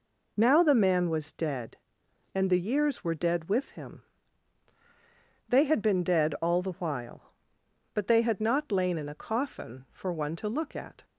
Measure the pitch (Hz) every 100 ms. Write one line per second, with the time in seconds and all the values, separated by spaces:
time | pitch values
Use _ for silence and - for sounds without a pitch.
0 | _ _ _ - 233 302 320 254 190 180
1 | 175 160 - - 156 135 117 - _ _
2 | _ _ _ 190 190 180 185 277 294 -
3 | 170 160 170 170 160 226 - - 143 -
4 | _ _ _ _ _ _ _ _ _ _
5 | _ _ _ _ _ 247 277 277 214 185
6 | 175 170 156 - 170 175 185 175 170 135
7 | 120 - - _ _ _ _ _ _ -
8 | 202 226 233 214 220 269 - 190 185 170
9 | 147 151 - 226 277 - 135 131 131 -
10 | 185 165 151 165 214 247 311 139 131 -
11 | _